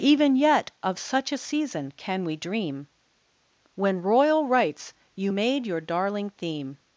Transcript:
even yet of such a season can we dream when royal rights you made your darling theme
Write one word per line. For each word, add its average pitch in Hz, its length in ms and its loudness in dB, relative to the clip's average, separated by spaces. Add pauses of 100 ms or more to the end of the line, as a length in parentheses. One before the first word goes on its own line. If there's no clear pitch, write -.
even 285 340 6
yet 285 360 4 (100)
of 185 160 -2
such - 340 -2
a 277 60 -2
season 233 580 -4
can 190 300 -4
we 156 100 -4
dream 156 520 -6 (880)
when 190 260 0
royal 277 460 2
rights 233 480 -2 (180)
you 196 180 -2
made 233 380 0
your 170 140 -4
darling 196 580 -2
theme 147 400 -6 (180)